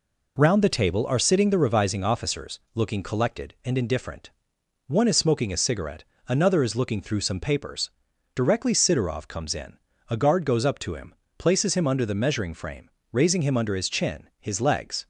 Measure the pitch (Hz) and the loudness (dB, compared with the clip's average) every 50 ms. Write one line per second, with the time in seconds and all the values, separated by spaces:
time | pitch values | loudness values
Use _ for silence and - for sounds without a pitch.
0 | _ _ _ _ _ _ _ - 143 160 190 214 196 185 - - 104 90 82 85 | _ _ _ _ _ _ _ 4 4 6 6 6 4 4 2 2 2 2 2 0
1 | - 123 131 117 - - 185 185 202 208 196 185 147 113 113 110 104 95 101 98 | 0 0 0 0 2 2 4 4 4 2 4 2 2 4 4 4 2 2 0 -2
2 | 92 101 117 - - - - - - - - - _ _ _ 113 113 - 113 98 | 0 0 -2 -2 -2 -8 -8 -8 -10 -14 -16 -16 _ _ _ -2 -2 -2 -2 -6
3 | 87 - 110 104 113 - _ - 69 69 - _ _ 123 127 131 123 110 127 127 | -4 -4 -2 -2 -2 -2 _ -8 -12 -12 -14 _ _ -2 -2 -2 0 0 -2 -2
4 | - - 73 - - - _ _ _ _ _ _ _ _ _ _ _ - 131 190 | -4 -8 -14 -14 -18 -20 _ _ _ _ _ _ _ _ _ _ _ -2 0 2
5 | 240 226 175 - - 160 151 - 123 101 87 - - - 120 98 82 73 73 - | 2 4 2 2 2 2 2 2 0 -4 -2 -2 -2 -2 -2 -4 -6 -8 -10 -12
6 | - _ _ _ _ - 123 139 170 196 190 160 131 113 101 117 131 - 117 101 | -18 _ _ _ _ -2 0 2 4 4 4 2 0 0 0 -2 -2 -2 -2 -6
7 | - - 110 104 - - 98 90 - 147 147 143 - 73 67 - - - _ _ | -2 -2 -4 -2 -2 -2 -4 -4 -2 -2 -2 -2 -2 -8 -8 -8 -10 -10 _ _
8 | _ _ _ _ _ _ _ - 127 139 208 226 - 254 202 - - - 180 131 | _ _ _ _ _ _ _ 0 2 2 2 2 0 0 2 4 4 4 4 2
9 | 95 82 76 76 - _ - 82 80 73 - 78 67 - - _ _ _ _ _ | 0 -2 -4 -8 -12 _ -10 -10 -8 -6 -8 -8 -10 -14 -18 _ _ _ _ _
10 | _ - 120 107 139 143 160 190 156 135 123 117 117 143 135 - - 104 82 69 | _ -8 -4 2 2 2 2 2 0 0 0 0 0 -2 -2 -4 -8 -8 -8 -10
11 | 64 - _ _ _ _ _ _ - 165 190 180 - 190 - 185 170 135 135 131 | -12 -16 _ _ _ _ _ _ 0 2 2 2 0 0 0 0 0 0 0 0
12 | 123 104 101 98 117 147 143 - 98 85 80 - - 80 71 65 - _ _ _ | 0 -2 0 0 0 0 -2 -2 -4 -6 -8 -10 -10 -12 -12 -12 -18 _ _ _
13 | _ _ - 117 151 180 175 185 143 143 135 120 113 107 98 95 90 - - - | _ _ 0 2 2 2 2 0 0 0 0 0 0 0 -2 -2 -4 -4 -4 -4
14 | 185 123 78 - - _ _ _ _ 107 101 98 117 147 123 69 57 - - - | -4 -4 -6 -8 -16 _ _ _ _ -8 -6 -2 0 0 0 -2 -4 -8 -10 -10
15 | - | -8